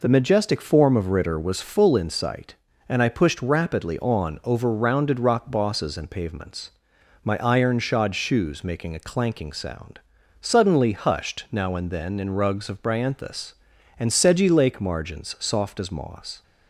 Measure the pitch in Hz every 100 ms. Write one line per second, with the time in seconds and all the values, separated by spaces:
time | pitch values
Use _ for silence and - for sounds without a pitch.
0 | 123 131 123 202 208 139 - 151 143 123
1 | 92 95 85 80 85 92 - - 208 117
2 | 85 - 71 - - - _ _ - 127
3 | 117 - 170 - 127 151 170 107 85 80
4 | 120 110 85 73 120 120 120 110 117 135
5 | 147 123 123 117 - 110 104 104 76 80
6 | 78 - 85 80 - - - _ _ _
7 | _ _ 110 104 120 127 127 120 - 120
8 | 104 92 - 127 82 69 87 85 87 80
9 | - - 117 110 76 - - - - -
10 | _ _ _ _ - 233 202 156 117 101
11 | - 92 - - - 110 95 90 87 85
12 | 82 101 98 95 101 101 104 98 117 113
13 | 127 139 - - - _ _ _ _ -
14 | 117 - 180 175 196 165 131 - 95 82
15 | 82 78 - - - 107 101 - 87 78
16 | - - - - _ _